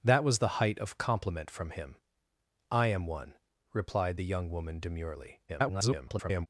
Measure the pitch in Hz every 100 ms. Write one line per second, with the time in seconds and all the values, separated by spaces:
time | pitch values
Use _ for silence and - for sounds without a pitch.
0 | 117 135 147 117 107 - 110 104 101 -
1 | - 113 101 82 76 - 85 - 73 -
2 | _ _ _ _ _ _ _ 120 117 98
3 | 85 78 58 - _ _ _ 110 95 101
4 | 90 87 92 92 87 85 80 82 87 82
5 | 82 73 - - _ 76 135 98 113 76
6 | 65 104 - 92